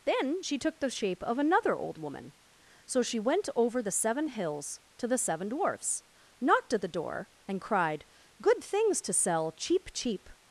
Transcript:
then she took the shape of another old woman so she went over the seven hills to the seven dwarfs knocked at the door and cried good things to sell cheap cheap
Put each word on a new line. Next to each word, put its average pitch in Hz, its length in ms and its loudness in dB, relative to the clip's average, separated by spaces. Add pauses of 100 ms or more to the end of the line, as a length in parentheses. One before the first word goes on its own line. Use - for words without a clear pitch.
then 349 380 0
she 294 180 -4
took 311 220 -2
the 269 100 0
shape 190 340 -2
of 233 140 0
another 320 380 4
old 160 220 -6
woman 143 340 -10 (540)
so 254 160 2
she 233 180 0
went 294 360 0
over 240 260 2
the 202 80 -2
seven 247 380 0
hills 165 520 -6 (180)
to 240 100 -4
the 254 100 2
seven 175 300 -2
dwarfs 269 540 -2 (380)
knocked 381 320 2
at 208 100 0
the 190 80 -4
door 160 400 -4 (200)
and 196 120 -4
cried 160 440 0 (360)
good 403 220 4
things 403 400 2
to 202 100 -4
sell 165 400 2
cheap - 400 0
cheap - 360 -4 (220)